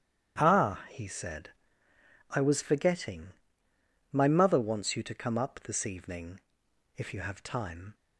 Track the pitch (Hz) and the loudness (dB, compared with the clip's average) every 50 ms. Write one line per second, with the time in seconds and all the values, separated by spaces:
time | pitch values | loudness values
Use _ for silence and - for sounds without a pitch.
0 | _ _ _ _ _ _ _ - 147 165 190 196 143 104 92 - - - - - | _ _ _ _ _ _ _ 4 6 6 8 6 6 4 0 -6 -12 -16 -12 -12
1 | 107 95 - - - 90 78 78 - - _ _ _ _ _ _ _ _ _ _ | -12 -10 -10 -10 -10 -8 -10 -10 -12 -16 _ _ _ _ _ _ _ _ _ _
2 | _ _ - _ _ _ - 143 139 143 143 - - - 151 139 - 175 175 - | _ _ -20 _ _ _ -2 2 4 4 2 2 2 0 0 4 4 2 2 2
3 | - - 95 80 82 92 - _ _ _ _ _ _ _ _ _ _ _ _ _ | -6 -10 -10 -12 -14 -16 -18 _ _ _ _ _ _ _ _ _ _ _ _ _
4 | _ _ - 139 139 143 156 170 190 190 180 139 110 107 110 107 95 - - 120 | _ _ 2 4 4 6 6 6 6 6 6 2 2 0 -2 -2 -2 -4 -4 -4
5 | 110 - 110 - - 123 113 113 127 139 _ - - - 107 - - 110 95 90 | -6 -8 -10 -6 -4 -2 0 0 -2 -2 _ -14 -12 -6 -6 -4 -4 -6 -8 -8
6 | - - 90 87 85 85 92 95 _ _ _ _ _ _ _ _ _ _ _ - | -10 -10 -10 -8 -10 -12 -14 -16 _ _ _ _ _ _ _ _ _ _ _ -10
7 | 120 - - 101 107 101 95 - _ - - 127 107 90 82 85 92 104 - _ | -10 -8 -8 -8 -8 -8 -10 -10 _ -6 -6 -4 -4 -6 -8 -10 -14 -16 -18 _
8 | _ _ _ | _ _ _